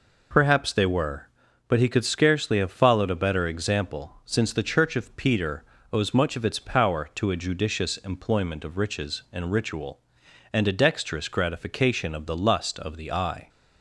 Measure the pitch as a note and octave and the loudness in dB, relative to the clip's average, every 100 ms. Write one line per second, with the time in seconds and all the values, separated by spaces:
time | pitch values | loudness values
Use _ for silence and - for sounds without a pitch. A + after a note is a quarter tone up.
0 | _ _ _ D3 C#3+ C#3 - - F#2+ F2+ | _ _ _ 2 4 2 2 2 2 2
1 | D2+ C#2 - _ _ _ _ A#2 B2 B2 | -2 -6 -14 _ _ _ _ 2 4 2
2 | - - D3+ D3+ - G#2+ F#2+ - B2+ A2 | 0 4 4 4 0 0 0 4 6 6
3 | G2 F2 F#2+ F#2+ E2+ E2 E2 G2+ F#2 D2 | 2 0 0 0 -2 -2 0 0 0 -8
4 | C#2+ - - - A2 - - - D#3+ B2+ | -10 -18 -4 0 0 0 0 2 2 -2
5 | - - C#3 A2 D#2+ D2 _ _ _ A2 | -8 -2 0 0 -2 -6 _ _ _ -2
6 | G2+ B2+ D3+ B2+ A2 - - C3 G#2+ E2 | 2 2 2 0 -4 -4 0 2 2 0
7 | D2+ - G2+ F2 F2+ F2+ G#2+ - F2 - | -6 -4 -2 -2 -4 -2 -2 -2 -4 -4
8 | G2 F2+ - G#2+ F2+ D#2 D#2 F2 G#2 - | -8 -8 0 0 0 -6 -8 -4 -4 -4
9 | D2 - _ F#2 F2 G#2+ A2+ D#2+ C#2 - | -8 -10 _ -8 -2 -2 -2 -8 -10 -12
10 | _ _ _ - _ A2 G2+ G2 C#3+ - | _ _ _ -20 _ 0 0 2 2 0
11 | - D#2 - - F2 E2 F2 - B2+ - | -8 -8 -6 -2 -2 -4 -12 -2 0 0
12 | E2 D#2 D#2 E2 G#2 F#2 - - D#2+ D#2+ | -6 -8 -6 0 0 0 -2 -8 -10 -10
13 | D#2+ F2 F2 - - _ _ _ | -6 -4 -4 -6 -16 _ _ _